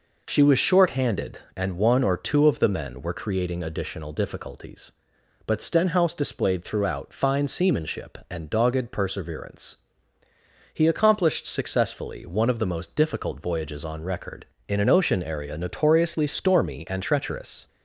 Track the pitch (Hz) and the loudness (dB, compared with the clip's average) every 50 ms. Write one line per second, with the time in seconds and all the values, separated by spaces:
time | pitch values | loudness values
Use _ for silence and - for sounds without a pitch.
0 | _ _ _ _ _ - - 147 143 143 139 123 - - 185 190 190 175 - 135 | _ _ _ _ _ -2 4 6 6 6 6 4 4 4 6 6 6 4 2 0
1 | 131 120 101 80 71 - 82 - - - _ - 95 98 90 87 104 117 123 131 | 0 0 0 -2 -4 -6 -10 -16 -20 -14 _ -4 -4 -2 0 2 2 4 4 4
2 | 131 98 90 87 - - - 147 147 151 - - 120 107 98 82 71 65 62 65 | 4 2 0 0 -2 0 2 4 4 4 4 4 0 2 2 -2 -4 -6 -8 -6
3 | 71 87 90 - - 107 95 92 90 87 87 87 87 82 82 82 78 - - 87 | -6 -6 -6 -4 -4 -2 0 0 0 -2 -2 -4 -4 -4 -4 -4 -6 -6 -8 -8
4 | 78 76 76 104 101 - - 82 - 69 65 - - - - - - - _ _ | -8 -6 -2 -4 -4 -4 -4 -10 -8 -10 -12 -12 -14 -14 -12 -14 -16 -16 _ _
5 | _ _ _ _ _ _ _ _ _ - 110 107 - - - 165 185 175 156 185 | _ _ _ _ _ _ _ _ _ -4 -2 -2 -2 2 2 2 2 4 2 2
6 | 175 160 - - 143 - - - 110 95 95 87 - - - 104 101 90 76 80 | 2 2 0 -2 -2 -4 0 0 2 2 2 0 -2 -4 -2 0 0 0 -2 -4
7 | - _ - - - 135 135 143 143 143 - - 180 190 139 87 80 76 - 73 | -8 _ -4 0 0 2 2 2 0 0 0 0 2 2 2 0 -2 -4 -8 -8
8 | - - _ - - _ 92 85 80 76 - 110 117 123 120 131 123 117 - - | -10 -12 _ -18 -12 _ -8 -8 -4 -2 0 2 2 2 2 0 -4 -4 -2 -2
9 | 98 92 - 98 82 80 80 65 - - - - - - - _ _ _ _ _ | -2 -2 -2 -4 -4 -4 -6 -8 -8 -12 -12 -10 -10 -10 -10 _ _ _ _ _
10 | _ _ _ _ _ _ _ _ _ _ _ _ _ _ _ - 156 165 160 - | _ _ _ _ _ _ _ _ _ _ _ _ _ _ _ 2 2 2 4 4
11 | - 214 208 - 180 156 - - - - - - - - - 123 113 - - - | 4 4 4 4 2 0 0 0 -4 -2 -4 -2 -2 0 0 0 0 0 -2 -6
12 | 73 62 57 58 57 73 87 104 113 123 120 113 110 92 87 85 87 - _ - | -8 -8 -8 -10 -10 -4 0 2 2 2 2 0 -2 -2 -2 -4 -4 -4 _ 0
13 | 151 151 - - - 85 76 - - 90 85 82 78 73 73 71 73 78 78 80 | 0 0 0 -4 -4 -6 -6 -4 -4 -2 -2 -2 -2 -4 -6 -8 -6 -6 -6 -6
14 | 80 92 92 85 - - - - - _ _ _ _ - 101 104 104 117 147 185 | -4 -4 -4 -4 -6 -12 -14 -14 -16 _ _ _ _ -4 0 2 4 4 4 4
15 | 180 - 117 95 87 80 78 73 73 71 73 82 87 90 - - - 151 160 165 | 4 2 0 0 0 -2 -4 -4 -4 -6 -4 -4 -4 -4 -2 0 2 4 4 4
16 | 170 - - 160 151 143 - - - 190 190 160 98 78 67 69 82 - 95 92 | 4 2 0 -2 0 0 0 0 2 2 2 4 2 0 -4 -8 -6 -4 -4 -4
17 | 87 - - 143 - - 69 - - - - - - _ _ _ | 0 0 -2 -2 0 -4 -6 -6 -6 -6 -6 -8 -8 _ _ _